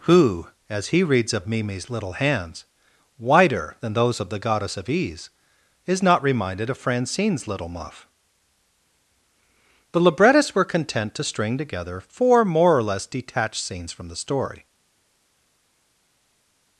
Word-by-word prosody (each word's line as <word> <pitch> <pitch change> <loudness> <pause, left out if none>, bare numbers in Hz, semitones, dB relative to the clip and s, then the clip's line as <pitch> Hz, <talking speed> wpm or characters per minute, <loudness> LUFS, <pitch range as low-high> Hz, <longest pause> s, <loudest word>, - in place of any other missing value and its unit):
Who 120 - +5 0.2
as 105 -2 -6
he 170 +3 +3
reads 125 -8 +2
of 110 - -4
Mimi's 105 -5 -5
little 110 -7 -7
hands, 105 - -2 0.5
whiter 160 +10 +4
than 115 -3 -6
those 120 +1 +1
of - - -8
the 105 - -7
Goddess 105 -1 -3
of - - -10
Ease, - - -4 0.6
is 185 +2 -1
not 175 -5 +5
reminded 110 -5 -2
of 135 - -4
Francine's 130 - -2
little 95 -5 -7
muff?" 85 -3 -14 1.8
The 170 - +1
librettists 215 - +6
were 185 -2 +4
content 130 - -3
to 150 - -6
string 110 -4 -3
together 90 - -8
four 245 - +4
more 175 -3 +4
or - - +3
less 100 -3 -4
detached 130 -2 -4
scenes 85 -3 -8
from 90 - -15
the 85 - -16
story. - - -5
120 Hz, 140 wpm, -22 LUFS, -, 1.8 s, librettists